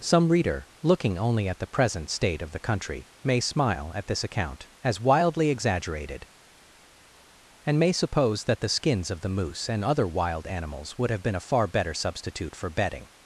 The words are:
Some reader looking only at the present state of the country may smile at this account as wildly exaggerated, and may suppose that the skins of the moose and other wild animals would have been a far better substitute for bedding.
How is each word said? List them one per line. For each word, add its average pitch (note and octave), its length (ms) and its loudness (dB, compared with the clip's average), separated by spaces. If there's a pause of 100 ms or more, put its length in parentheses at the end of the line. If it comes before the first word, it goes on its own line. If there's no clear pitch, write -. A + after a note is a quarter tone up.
Some E3+ 260 6
reader A#2+ 360 2 (160)
looking C3+ 380 2
only A2 280 2
at F2+ 120 -4
the F#2+ 80 -4
present G2+ 420 0
state E2+ 320 0
of D#2+ 80 -6
the D#2 100 -10
country D#2 520 -4 (120)
may B2+ 160 2
smile F#2 540 0
at G2 140 -6
this - 160 -2
account - 440 -4 (160)
as G#2+ 160 0
wildly D3+ 520 4
exaggerated, E2+ 760 -2 (1400)
and D3+ 100 4
may E3 140 6
suppose C3 540 2
that - 160 0
the A2+ 60 -2
skins G#2 440 0
of F2 100 -6
the G2+ 80 -4
moose F#2+ 400 -4
and G#2+ 160 -2
other C#3 220 2
wild E2+ 400 -2
animals D#2 500 -8
would A#2+ 140 0
have G#2 100 -2
been G#2+ 140 0
a - 40 -2
far A#2 280 2
better F2 260 0
substitute - 640 -6
for F2+ 160 -6
bedding. E2+ 380 -4 (160)